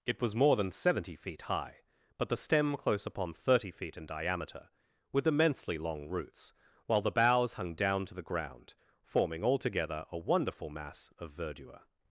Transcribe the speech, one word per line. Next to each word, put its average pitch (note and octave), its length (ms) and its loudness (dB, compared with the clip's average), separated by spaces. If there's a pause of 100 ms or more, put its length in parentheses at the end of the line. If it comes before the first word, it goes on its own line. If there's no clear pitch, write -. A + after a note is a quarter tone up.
It A#2 160 -2
was A2 120 0
more C3 220 6
than G2 160 0
seventy F#2+ 440 0
feet - 280 -10
high, - 380 -4 (360)
but B2 120 -2
the A#2+ 80 0
stem D3 380 0
close G#2+ 300 0
upon F2 280 -4
thirty A#2+ 360 2
feet E2+ 280 -10
in D#2+ 80 -10
diameter, D#2+ 640 -4 (420)
with C3+ 160 2
immensely D3+ 500 2
long D#2 320 -4
roots, - 440 -6 (340)
while G#2+ 140 4
the G#2 100 2
boughs A#2+ 420 4
hung F2 220 -4
down G2 320 2
to - 80 -14
the F2+ 60 -6
ground, D2+ 520 -6 (300)
forming E2+ 400 2
altogether F#2+ 680 0
a F2 60 -6
wonderful F#2+ 520 -2
mass D2 500 -10
of E2 120 -10
verdure. D2 500 -8 (280)